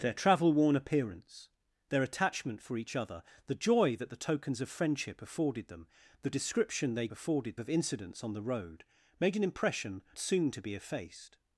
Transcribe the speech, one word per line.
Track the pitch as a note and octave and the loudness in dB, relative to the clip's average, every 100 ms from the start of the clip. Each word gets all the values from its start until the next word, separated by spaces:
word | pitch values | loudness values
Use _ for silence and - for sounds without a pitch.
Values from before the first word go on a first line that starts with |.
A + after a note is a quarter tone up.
Their | A#2+ | -2
travel | - G3 F3 E3+ | 2 6 6 6
worn | D3+ D3+ | 6 6
appearance, | C#3+ - D3+ A2+ E2+ - - - _ _ _ _ | 4 2 0 0 -6 -14 -20 -20 _ _ _ _
their | C#3 | 0
attachment | C3 - F#3+ - C#3 G#2+ | 0 2 0 0 -6 -8
for | - | -6
each | A#2 A#2 | -6 -2
other, | C3+ A2 E2+ - - | -4 -4 -10 -14 -20
the | - | -6
joy | C3+ G#3+ A#3+ F3 A2+ | -2 4 6 6 2
that | A#2+ | -6
the | - | -6
tokens | - D3+ C#3+ A#2+ | -2 -2 -2 -4
of | C3 | -4
friendship | - E3 C#3+ - - | -2 0 0 -4 -10
afforded | G#2 - D3+ A#2 - | -10 -2 0 -2 -8
them, | E2 E2 _ - _ | -14 -16 _ -20 _
the | C#3 | -4
description | C3+ - A#3 A3 - C#3+ | -2 0 0 0 0 -2
they | A#2 A#2 | 0 -4
afforded | - - D3 A2+ - | -4 0 0 0 -8
of | A#2 | 0
incidents | E3 - B2 F2+ - | 0 0 -4 -8 -8
on | A#2 | -6
the | G#2 | -4
road, | A2 B2 F2 D#2+ - _ _ _ | -4 -4 -6 -14 -20 _ _ _
made | F3+ G3+ | 0 2
an | |
impression | F#3+ - G#3 - G#2+ F#2+ _ - | 0 2 0 0 -6 -8 _ -10
soon | - F#3+ D3+ | 0 2 2
to | A2 | 0
be | G#2+ | -6
effaced. | G2 - C#3+ F2 - - _ _ | -8 -6 -8 -8 -16 -20 _ _